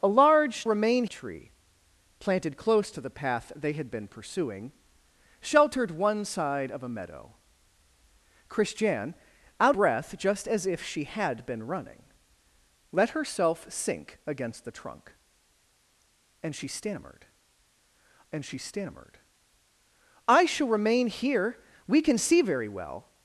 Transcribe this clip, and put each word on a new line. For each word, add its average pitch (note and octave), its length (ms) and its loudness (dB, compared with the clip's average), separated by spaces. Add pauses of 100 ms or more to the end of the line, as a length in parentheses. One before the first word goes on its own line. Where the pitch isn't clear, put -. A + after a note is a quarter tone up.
A G3+ 40 4
large C#4+ 580 6
remain A3+ 420 2
tree, - 420 -12 (720)
planted F3+ 380 -2
close G#3+ 320 2
to - 100 -12
the B2+ 160 -12
path B2 400 -4
they D3+ 160 -2
had C#3+ 180 -6
been G#2+ 160 -6
pursuing, A2+ 680 -8 (680)
sheltered C4 500 4
one G#3 360 0
side C#3+ 440 -2
of B2+ 120 -8
a B2 80 -8
meadow. F2 460 -10 (1120)
Christiane, F3 640 -2 (460)
out B3+ 160 6
breath E3+ 460 2
just G3 280 -2
as G3 200 -2
if E3+ 160 -2
she D3+ 220 -6
had C3+ 420 -4
been A2+ 180 -6
running, D#3+ 380 -8 (920)
let G3 180 2
herself F3 600 -2
sink - 560 -6
against B2+ 380 -8
the A#2 60 -10
trunk. - 440 -16 (1300)
And D#3 120 -6
she - 120 -10
stammered - 580 -10 (1080)
and D3+ 120 -6
she - 120 -10
stammered: - 600 -10 (1080)
"I D#4+ 200 8
shall C#4 220 -2
remain A3+ 400 2
here A#3+ 500 -2 (280)
we C#4 140 6
can D4+ 160 4
see E4 240 6
very C3 280 0
well." F2 420 -10 (140)